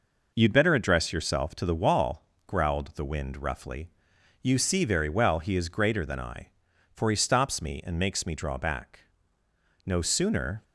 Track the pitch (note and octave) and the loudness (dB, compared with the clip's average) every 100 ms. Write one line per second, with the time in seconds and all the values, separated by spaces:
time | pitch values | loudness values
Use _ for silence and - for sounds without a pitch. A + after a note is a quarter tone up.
0 | _ _ _ - A2+ C3+ E3+ D3 G2 E2+ | _ _ _ 4 6 6 4 2 4 2
1 | - E2 - C#2+ C#2+ - F2+ D#2+ A2+ E3+ | 2 -4 -2 -2 -4 -4 -2 0 2 2
2 | C2 - _ _ - F#2+ D2+ D2 C#2 - | 0 -4 _ _ -4 0 0 0 -6 -8
3 | C#2+ D2+ C#2 C2 C#2 B1 - B1+ F#2 _ | -6 -4 -6 -6 -6 -6 -10 -10 -12 _
4 | _ _ _ _ B2+ C3 - F#3+ D3 E2+ | _ _ _ _ 0 2 2 0 2 2
5 | D2+ F2 A2+ D#2+ D#2 F#2 E2+ - G#2+ G#2+ | 0 2 2 2 0 -2 -2 0 0 0
6 | C#2+ C2 B1 - - _ _ _ _ - | -4 -6 -8 -12 -16 _ _ _ _ -2
7 | A2 G#2 - B2+ C3+ - D2+ C#2 - E2+ | 0 2 2 2 2 -2 -6 -8 -4 0
8 | F#2+ - - D#2 D#2 C2+ E2 C#2 - - | 0 -2 -6 -4 -4 -2 -4 -4 -8 -20
9 | _ _ _ _ _ _ _ _ - F2+ | _ _ _ _ _ _ _ _ -2 -2
10 | E2+ - F#3+ G#2+ C2 G#2+ _ | 0 0 0 0 -2 -6 _